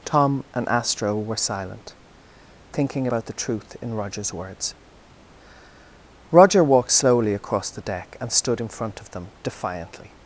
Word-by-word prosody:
Tom 140 -3 +2
and 125 -1 -4
Astro 110 -3 0
were 110 +1 -5
silent, 95 -4 -4 0.8
thinking 135 -2 -2
about 120 -2 -2
the - - -10
truth 110 -5 -6
in 120 -1 -7
Roger's 105 -1 -5
words. 95 +3 -7 1.6
Roger 185 +2 +9
walked 130 -5 +4
slowly 120 -6 +5
across 100 - -4
the - - -13
deck - - -9
and - - -7
stood 120 -1 +3
in 115 - -6
front 110 -1 -9
of 100 - -19
them 90 -1 -13
defiantly. 90 -2 -9
115 Hz, 145 wpm, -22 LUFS, 100-130 Hz, 1.6 s, Roger